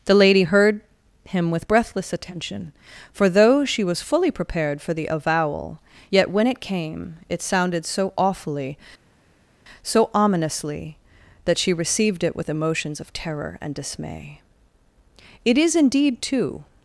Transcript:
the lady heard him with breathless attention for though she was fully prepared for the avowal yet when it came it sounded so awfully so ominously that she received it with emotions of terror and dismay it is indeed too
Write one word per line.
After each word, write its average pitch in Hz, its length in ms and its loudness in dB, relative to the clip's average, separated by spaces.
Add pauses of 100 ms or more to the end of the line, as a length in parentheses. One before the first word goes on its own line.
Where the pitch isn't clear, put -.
the 196 100 6
lady 196 280 6
heard 202 380 4 (460)
him 170 240 -2
with 165 180 -4
breathless 214 460 0
attention 175 600 -10 (400)
for 202 160 2
though 226 360 6
she 233 180 -2
was 175 180 -2
fully 330 300 0
prepared 151 500 -4
for 170 120 -6
the 160 160 -4
avowal 156 720 -2 (300)
yet 190 200 4
when 208 160 2
it 247 140 -2
came 165 560 -8 (140)
it 175 120 -6
sounded 180 440 -2
so 190 320 -4
awfully 147 600 -4 (1080)
so 220 280 2
ominously 160 840 -2 (460)
that 170 140 0
she - 140 0
received 175 520 0
it 165 100 -2
with - 160 -6
emotions 156 500 -4
of - 120 -16
terror 147 480 -8
and 143 160 -8
dismay 147 640 -12 (1040)
it 233 120 4
is 320 200 2
indeed 277 440 2
too 175 440 -4 (200)